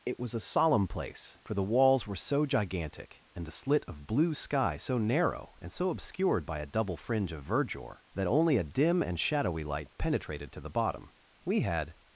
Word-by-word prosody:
It 125 - -4
was 120 -2 -2
a 115 - -1
solemn 110 -3 +4
place, - - -7
for - - -5
the 100 -1 -1
walls 130 +1 +5
were 100 - -5
so 145 +10 +1
gigantic 95 - -3
and 85 - -6
the 80 - -9
slit 145 - +1
of 75 -5 -12
blue 155 +8 +2
sky 140 -3 0
so 130 - -1
narrow 110 +1 +1
and 85 - -10
so 185 +1 0
obscured 185 - 0
by 75 +1 -5
a 75 - -5
double 95 +3 -2
fringe 105 -7 -2
of 75 -3 -9
verdure, - - -2
that 95 0 -1
only 150 - +4
a 100 - +1
dim 160 - +2
and 85 -2 -4
shadowy 90 - +1
light 75 -1 -6
penetrated - - -3
to - - -11
the - - -10
bottom. - - -2 0.3
We - - +2
had 80 -1 -1
110 Hz, 200 wpm, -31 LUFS, 85-140 Hz, 0.3 s, walls